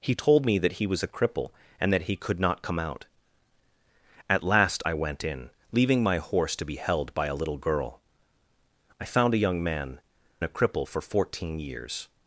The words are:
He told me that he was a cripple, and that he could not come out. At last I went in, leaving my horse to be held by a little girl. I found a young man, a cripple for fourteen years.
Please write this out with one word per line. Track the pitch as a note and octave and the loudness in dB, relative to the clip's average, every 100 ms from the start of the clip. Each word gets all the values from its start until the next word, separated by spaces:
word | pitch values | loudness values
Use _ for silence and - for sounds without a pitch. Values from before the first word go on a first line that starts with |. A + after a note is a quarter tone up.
He | - | -2
told | A#2+ - D3+ | 2 6 6
me | C3 G2 | 6 4
that | E2+ | 2
he | F2 G2+ | 0 -2
was | F#2 | -2
a | - | -4
cripple, | - A#2+ - B1+ _ - _ | 0 0 0 -6 _ -20 _
and | F#2+ | 2
that | F#2+ | 2
he | E2 | 0
could | G2 - F2 | -6 -4 0
not | F#2 - | 0 0
come | - E2 | -4 -4
out. | D#2+ C2+ - _ _ _ _ _ _ _ _ _ _ - - | -4 -8 -16 _ _ _ _ _ _ _ _ _ _ -20 0
At | F#2+ | 0
last | F2+ G#2+ F#2+ - | 4 4 4 2
I | E2 | -4
went | D#2 D2+ D2 | -2 -4 -4
in, | D#2+ C#2 B1 _ _ | -6 -6 -12 _ _
leaving | A#2 B2+ B2+ | 2 4 4
my | G#2+ F2 | 2 0
horse | - F#2+ D#2+ | 0 0 0
to | - | -4
be | D2+ C#2+ | -6 -6
held | - E2 C#2 | 0 0 0
by | - D2+ | -4 -4
a | |
little | C#2+ D#2 D2 | -2 -4 -4
girl. | E2 D2+ B1+ - _ _ _ _ _ _ _ _ _ _ | -2 -2 -4 -10 _ _ _ _ _ _ _ _ _ _
I | |
found | G2+ B2+ A#2+ | -2 2 2
a | A2+ | 2
young | G2+ F2 | 2 0
man, | E2+ D#2 C2+ C2 _ _ _ _ | -2 -4 -6 -12 _ _ _ _
a | D#2+ | -8
cripple | - A#2+ - C#2 | 0 0 0 -4
for | D#2+ | -6
fourteen | - G2+ F#2 - E2+ D#2+ | -2 -2 -2 -6 -6 -6
years. | D2 A#1+ A#1+ - - _ | -8 -10 -10 -12 -12 _